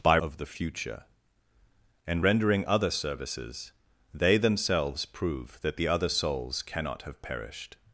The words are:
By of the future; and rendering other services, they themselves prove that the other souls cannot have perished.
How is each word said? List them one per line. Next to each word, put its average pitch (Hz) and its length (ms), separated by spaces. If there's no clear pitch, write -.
By 82 160
of 76 180
the 71 80
future; - 580
and 85 180
rendering 104 440
other 101 260
services, 67 800
they 87 240
themselves 92 680
prove 69 560
that 78 160
the 82 100
other 85 220
souls 67 520
cannot 78 420
have 71 180
perished. - 560